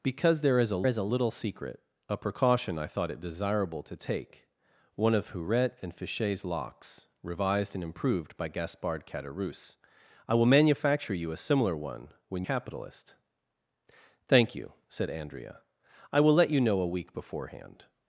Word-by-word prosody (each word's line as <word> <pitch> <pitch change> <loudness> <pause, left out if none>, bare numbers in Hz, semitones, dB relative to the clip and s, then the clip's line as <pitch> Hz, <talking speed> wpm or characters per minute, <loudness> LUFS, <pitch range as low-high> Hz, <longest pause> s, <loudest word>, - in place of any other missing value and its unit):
"Because 150 +4 +2
there 135 -4 +5
is 115 -3 +3
a 95 +4 +1
is 125 -3 +2
a 100 +1 -2
little 125 -2 +2
secret, 110 -3 -7 0.3
a - - -1
precaution 125 -10 +1
I 75 - -4
thought - - -3
it - - -10
desirable 90 -1 -3
to - - -12
take, - - -7 0.5
one 110 +2 +3
of 105 - 0
Huret 115 +8 +1
and 85 -2 -8
Fichet's 100 -2 -3
locks, 85 -2 -7
revised 100 +3 -1
and 90 - -5
improved 80 - -3
by - - -4
Gaspard - - -5
Caderousse; 70 -1 -8 0.5
I 115 - 0
will 115 0 +6
manufacture 145 -3 +5
you 85 -2 -4
a 80 - -6
similar 130 - +2
one 75 -1 -9 0.2
when 95 -1 -5
capitalist." - - -6 1.1
"Thank 120 -4 +6
you," - - -10 0.2
said - - -4
Andrea; 75 -2 -10 0.5
"I 145 - +3
will 150 +1 +8
let 175 +1 +7
you 145 -3 +3
know 105 -6 +3
a 90 - 0
week 90 -1 -6
beforehand." - - -11
105 Hz, 165 wpm, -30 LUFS, 90-125 Hz, 1.1 s, will